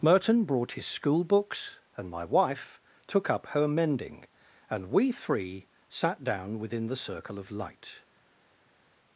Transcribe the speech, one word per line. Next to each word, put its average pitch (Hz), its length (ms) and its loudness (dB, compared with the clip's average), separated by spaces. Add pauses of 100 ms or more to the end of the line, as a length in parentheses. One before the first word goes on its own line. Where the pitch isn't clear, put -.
Merton 190 420 6
brought 127 260 0
his - 160 -8
school 151 360 0
books, 202 540 0 (180)
and 92 140 -8
my 85 160 -6
wife 135 560 0 (240)
took - 240 0
up 113 240 0
her 151 140 4
mending, 147 580 0 (420)
and 95 220 -6
we 226 220 4
three 95 560 -4 (220)
sat - 340 -2
down 104 340 -2
within 113 300 -4
the 127 80 -4
circle 98 420 -10
of 98 140 -12
light. - 480 -10 (1160)